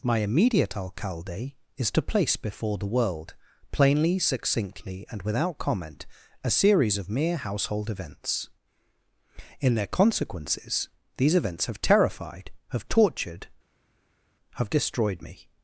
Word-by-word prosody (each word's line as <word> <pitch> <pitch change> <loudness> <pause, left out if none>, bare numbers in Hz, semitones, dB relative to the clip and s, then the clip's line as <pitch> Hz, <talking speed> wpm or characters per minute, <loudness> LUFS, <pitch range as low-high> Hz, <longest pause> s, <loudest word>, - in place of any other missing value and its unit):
My 120 -2 +2
immediate 170 - +3
alcalde 95 +4 -7 0.2
is 120 -6 0
to - - +2
place 200 - +2
before 105 0 -5
the 100 -1 -5
world, 95 -10 -1 0.4
plainly, 150 +6 +4
succinctly, 100 - -1
and 105 -4 -7
without 135 - -1
comment, 80 -6 -4 0.4
a - - -1
series 175 - +5
of 100 -3 -7
mere 155 +11 0
household 105 -3 -3
events. 95 -9 -4 1.1
In 125 -3 +3
their 105 -3 -2
consequences, 185 - 0 0.3
these 145 +7 +4
events 100 - +1
have - - -8
terrified, - - +2 0.2
have 115 -3 -5
tortured, 170 - +2 1.1
have 120 -4 -3
destroyed 110 - 0
me. - - -16
110 Hz, 125 wpm, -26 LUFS, 100-145 Hz, 1.1 s, series